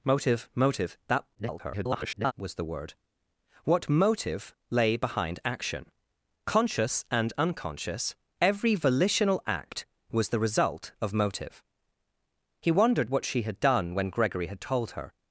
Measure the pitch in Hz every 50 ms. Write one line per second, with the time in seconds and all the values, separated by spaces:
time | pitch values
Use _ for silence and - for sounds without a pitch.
0 | _ 135 135 143 - 131 120 113 - _ _ 123 131 139 131 - 92 82 - _
1 | _ - 123 131 - _ _ _ 101 87 78 - - 73 - 104 95 127 - -
2 | - - - - - 135 - - 98 95 - - 85 80 80 71 76 80 - _
3 | _ _ _ _ _ _ _ _ _ _ _ - _ 156 165 175 - - 147 156
4 | 185 214 220 - - - 80 98 - - _ _ _ _ 120 120 117 110 110 117
5 | - 117 - 107 92 80 87 - _ 123 120 - - - - 69 - - _ _
6 | _ _ _ _ _ _ _ _ _ - - 214 240 226 - - 110 120 - -
7 | - _ 117 117 113 113 - - 151 180 170 - - 82 73 - - 92 85 120
8 | - - - _ _ _ _ _ 170 190 202 202 - 233 214 175 - 139 127 131
9 | 175 208 - - 214 196 190 - _ - 98 76 - _ - - - _ _ _
10 | _ _ - 113 110 - - 110 110 107 110 170 156 95 76 - - - _ _
11 | 117 101 101 107 104 101 - - 76 - - - _ _ _ _ _ _ _ _
12 | _ _ _ _ _ _ _ _ _ _ _ _ - 165 160 180 214 247 240 160
13 | 120 110 131 135 - - - 127 104 110 98 _ - 139 131 110 87 85 90 95
14 | 95 98 - - 113 101 - 90 87 80 101 - - - 135 123 117 107 - -
15 | 69 65 _ _ _ _